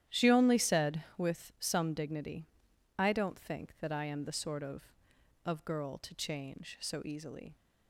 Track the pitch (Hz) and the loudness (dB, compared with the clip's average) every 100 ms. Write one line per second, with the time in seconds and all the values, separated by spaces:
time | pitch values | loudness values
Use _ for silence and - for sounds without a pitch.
0 | _ - 240 247 254 240 - 170 147 156 | _ 6 8 10 8 6 4 4 2 -2
1 | - - 170 170 - - - 180 160 156 | -10 -2 -2 -2 -10 -8 0 0 0 -2
2 | 151 156 147 165 160 _ _ _ _ - | -4 -4 -6 -10 -14 _ _ _ _ 0
3 | 196 214 196 - - 147 - - 156 147 | 2 2 -2 -4 -8 -8 -8 -8 -4 -4
4 | 147 147 143 - 165 147 139 143 - _ | -4 -4 -6 -6 -6 -6 -6 -10 -16 _
5 | _ _ _ _ - 160 - 156 143 - | _ _ _ _ -6 -4 -4 -4 -4 -8
6 | - 170 - 147 135 - 165 - - 151 | -12 -8 -6 -6 -8 -12 -14 -10 -8 -6
7 | - 151 156 127 - - _ _ | -6 -8 -10 -12 -14 -20 _ _